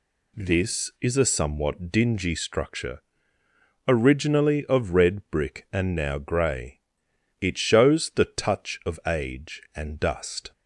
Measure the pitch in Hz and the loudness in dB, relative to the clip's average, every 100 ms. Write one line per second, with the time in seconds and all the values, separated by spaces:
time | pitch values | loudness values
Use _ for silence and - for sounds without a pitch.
0 | _ _ _ 113 92 87 92 - - _ | _ _ _ -10 0 2 2 -4 -8 _
1 | 123 127 123 - 76 73 73 73 87 110 | -2 0 0 0 -2 -2 -4 -4 -2 0
2 | 120 110 90 80 - - 71 - 64 62 | 2 0 -2 -4 -6 -6 -6 -8 -10 -12
3 | _ _ _ _ _ _ _ _ - 123 | _ _ _ _ _ _ _ _ 0 6
4 | 123 143 147 147 147 147 - 131 101 90 | 6 4 2 2 2 0 0 0 2 4
5 | 90 101 _ 78 69 - _ 98 92 82 | 4 2 _ -4 -4 -8 _ -4 -2 -2
6 | 73 71 71 85 82 65 60 _ _ _ | -2 -4 -2 0 0 -2 -10 _ _ _
7 | _ _ _ _ 92 - - 110 131 160 | _ _ _ _ -4 -2 4 6 6 2
8 | - - - - - 95 - - 92 82 | -2 0 -2 -2 -4 -4 -6 -10 -8 -6
9 | 87 82 67 64 78 - - - 76 76 | -4 -4 -6 -10 -14 -18 -16 -10 -10 -4
10 | 85 - - - - _ | -4 -4 -10 -14 -16 _